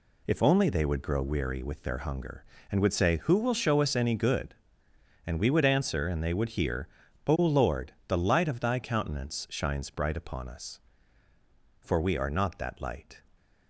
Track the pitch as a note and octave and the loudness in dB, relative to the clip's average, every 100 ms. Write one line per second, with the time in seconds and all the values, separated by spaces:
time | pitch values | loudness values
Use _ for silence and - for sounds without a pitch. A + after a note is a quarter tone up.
0 | _ _ - - A#2 F#3+ G3 E2 D2 C#2+ | _ _ -4 2 4 6 4 2 2 0
1 | D2 C#2 C2+ D2 C2 C2 C2 C2 - B1+ | 0 -2 0 -2 -2 -4 -6 -6 -4 -4
2 | D#2 C2+ - - - - - G2 G2 - | -4 -6 -8 -14 -18 -20 -4 2 2 4
3 | F2+ E2 - G3 B3 A#3 D#3 D3 C#3+ B2 | 2 2 2 2 2 0 2 2 2 2
4 | A#2+ A2 A2+ A2+ - - _ _ _ _ | 0 2 0 0 -4 -16 _ _ _ _
5 | _ _ - E2 A2 D#3+ C#3 C3+ C3+ D2 | _ _ -6 0 2 4 4 2 0 -2
6 | D#2+ E2+ E2 F2+ A#2 - C#2 A#1+ - - | 0 0 0 0 -2 -2 -2 -2 -8 -16
7 | - _ - D#3+ E3+ C#3+ G#2 C2+ - - | -20 _ -2 2 2 4 4 2 -6 -16
8 | - F2 F#2 C#3 E3 B2 A#2+ B2 - A2+ | -2 0 2 2 0 -2 -2 -2 -2 -4
9 | - C#2+ C#2 - - - C#2+ C#2+ C#2 - | -2 -6 -6 -10 -10 -4 -2 -2 -6 -4
10 | D2+ D#2 - C2 B1+ B1 - - _ _ | -2 -2 -8 -10 -10 -14 -16 -18 _ _
11 | _ _ _ _ _ _ _ _ - F2 | _ _ _ _ _ _ _ _ 0 0
12 | F2+ D2 C#2 D#2 G2 - B1 - C2 A#1+ | 2 0 0 0 -2 -2 -8 -6 -8 -8
13 | - - _ _ _ _ | -16 -20 _ _ _ _